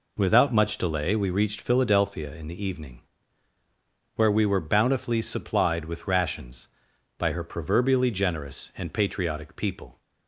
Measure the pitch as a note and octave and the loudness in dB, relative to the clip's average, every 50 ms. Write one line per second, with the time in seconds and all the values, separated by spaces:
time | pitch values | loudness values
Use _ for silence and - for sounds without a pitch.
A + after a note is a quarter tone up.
0 | _ _ _ - G2+ F2+ G#2 A#2 C#3 C#3 B2+ G#2+ G#2+ - - - F#2+ E2+ D#2 D2+ | _ _ _ 0 2 6 6 6 6 6 4 2 2 2 0 -2 -2 0 0 0
1 | D2 E2+ G#2 A2 G2+ F#2 F2 G2+ G#2+ G#2 - - - - B2 B2+ C3 - G#2 G2+ | 0 0 0 0 0 0 2 0 0 0 -2 -8 -2 0 0 2 4 4 4 4
2 | G2+ - - F2 D2+ C#2+ D2 D#2+ D#2 D#2 F2 G2 G2+ F#2+ F2 D#2 D2+ C2 B1 B1 | 4 2 -2 -8 -8 -8 -8 -8 -8 -8 -6 -4 -4 -4 -4 -6 -10 -12 -12 -16
3 | _ _ _ _ _ _ _ _ _ _ _ _ _ _ _ _ _ _ _ _ | _ _ _ _ _ _ _ _ _ _ _ _ _ _ _ _ _ _ _ _
4 | _ _ _ - A2 G#2+ G2+ A2 G#2+ G2+ G2+ F#2+ E2 D2+ G#2+ G#2 A2+ B2+ C3+ B2 | _ _ _ 2 2 4 4 2 2 2 2 0 0 2 2 2 4 2 0 -2
5 | - B2 A#2 A2+ A2 - - A#2 - - - G#2 F#2 E2+ E2 E2+ D#2 D#2+ E2+ - | -2 -2 -2 -2 -2 -2 -4 -6 -6 0 2 2 2 2 2 -2 -4 -6 -8 -6
6 | - - F#2 F#2 F2 E2 - - C2 A#1+ B1 - - _ _ _ _ _ _ _ | -2 0 0 2 0 0 -4 -8 -10 -12 -12 -14 -16 _ _ _ _ _ _ _
7 | _ _ _ _ F2 E2 D2+ F2 E2 - - F2 D#2 E2 G2 A#2+ B2 C3+ C3 B2+ | _ _ _ _ -2 -2 -2 -2 -6 -4 -6 -6 -2 2 2 2 4 4 2 2
8 | B2+ B2 G#2 F2+ G2 F2+ E2+ D#2 C#2+ C#2 C#2+ - - - _ - F#2 F2 - - | 2 0 0 0 0 0 0 -2 -6 -8 -10 -12 -14 -14 _ -8 -8 -4 0 0
9 | G#2 F#2+ - - F2+ E2 D2+ D2+ D2+ - - - G#2+ G2+ F#2 - D2 C2+ - _ | 0 0 0 -2 -2 -2 -2 -4 -8 -12 -8 -4 -4 -4 -4 -6 -14 -16 -18 _
10 | _ _ _ _ _ | _ _ _ _ _